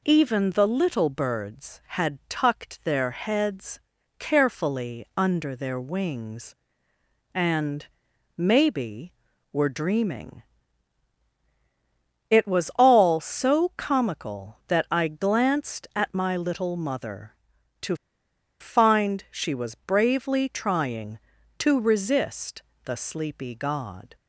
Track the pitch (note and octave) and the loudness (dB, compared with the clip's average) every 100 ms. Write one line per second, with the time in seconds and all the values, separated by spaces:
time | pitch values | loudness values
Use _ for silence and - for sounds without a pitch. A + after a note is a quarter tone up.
0 | - D4+ C#4 G#3+ G3 F#3 G3+ B3 F4+ A3+ | 6 4 6 2 2 2 2 2 0 2
1 | D#3 C3+ C3 A#2 G2+ A#2 - - _ - | 0 0 -2 -2 -6 -12 -20 -20 _ -2
2 | D#3+ C#3+ _ - B3 - - - E3+ C#3 | -2 -4 _ 2 2 2 -12 -8 -2 0
3 | B2+ B2 - G#3+ G#3 G3 - - _ _ | -2 -4 -4 -2 -2 -4 -16 -18 _ _
4 | _ _ - D4+ C4 - D3+ C3+ A#2+ A#2 | _ _ 2 4 4 2 -4 -2 -8 -10
5 | - - F#3+ F3 D3 B2+ C3 B2+ B2+ F#3 | -8 -2 0 0 -4 -6 -4 -4 -4 -4
6 | F#3 B2+ A2 A2 - _ _ _ _ _ | -4 -4 -8 -10 -14 _ _ _ _ _
7 | _ _ _ F#3 F3 D#3+ D3+ D3 - _ | _ _ _ -2 0 0 -2 -6 -10 _
8 | _ _ _ - F3+ A#3+ D#4 E3 A#2 G#2+ | _ _ _ -2 2 4 4 0 -6 -8
9 | F3 _ _ _ _ C#3 D3 B2+ D#3+ A3 | -14 _ _ _ _ -2 0 0 -2 0
10 | G#3+ A#2+ - - _ _ _ _ _ _ | -2 -6 -12 -18 _ _ _ _ _ _
11 | _ _ _ _ _ _ _ _ _ _ | _ _ _ _ _ _ _ _ _ _
12 | _ _ _ A3 G#3 F#3 E3 - C4 A#3+ | _ _ _ 4 4 -2 0 4 8 8
13 | F3+ D#3+ - - B3+ D4+ F4 - - C4+ | 6 2 -4 -2 2 2 0 -4 -2 0
14 | A3+ D#3+ A2 G2+ G2 - _ E3+ - E3+ | 0 -4 -10 -10 -14 -18 _ 0 2 -2
15 | E3 D#3 G3 A3 B3+ D4 - - - G#3 | -2 -2 0 2 2 0 -4 -14 -8 -6
16 | G#3 F#3+ F#3+ F#3 F3 E3 F3+ F3 D#3 C3 | -4 -2 -2 -2 -4 -4 -4 -4 -4 -6
17 | A2+ G2+ G#2+ _ _ _ _ _ - E3+ | -8 -12 -14 _ _ _ _ _ -6 -6
18 | _ _ _ _ _ _ - - A3 G#3+ | _ _ _ _ _ _ 0 4 6 4
19 | G3+ G3 - - - C3 A#2+ - - G3 | 2 -4 -8 -8 -6 -4 -6 -8 -2 2
20 | A#3 C4 - C4+ C4+ - G#3+ F3+ C#3 A2+ | 2 0 0 -2 -2 -4 -2 0 -2 -4
21 | G#2+ A2 _ _ _ _ D4+ C#4 A3 G#3+ | -8 -14 _ _ _ _ 0 2 2 0
22 | G3 C#4 - - - - _ _ - A#2+ | 2 0 0 -8 -14 -16 _ _ -8 -8
23 | - D#3+ D#3 D3 B2+ A2+ C#3 D3 A2+ F#2 | -6 -6 -6 -6 -12 -6 -4 -4 -6 -12
24 | - - | -18 -20